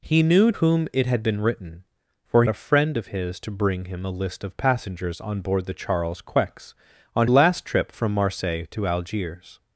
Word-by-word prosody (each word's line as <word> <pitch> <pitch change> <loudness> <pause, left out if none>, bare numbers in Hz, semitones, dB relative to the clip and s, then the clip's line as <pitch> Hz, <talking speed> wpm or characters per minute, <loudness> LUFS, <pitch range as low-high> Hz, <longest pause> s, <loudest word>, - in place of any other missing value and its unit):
He 160 0 +3
knew 190 +8 +6
whom 165 -4 +2
it 130 -1 +1
had 120 -3 0
been 110 -2 -1
written, 90 -6 -3 0.4
for 120 0 +5
a - - +2
friend 145 +6 +2
of 110 - -4
his 90 -2 -5
to 110 - -8
bring 95 -3 -2
him 90 0 -8
a 95 - -3
list 95 +1 -6
of 95 - -9
passengers 95 -10 -1
on 105 -2 -5
board 95 0 -2
the 95 - -5
Charles 85 0 -3
Quex - - -3 0.4
on 115 +1 +3
last 145 +8 +5
trip - - -1
from 110 -3 -2
Marseilles 95 -4 -2
to 105 -3 -4
Algiers. 90 0 -5
100 Hz, 190 wpm, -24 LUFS, 90-125 Hz, 0.4 s, knew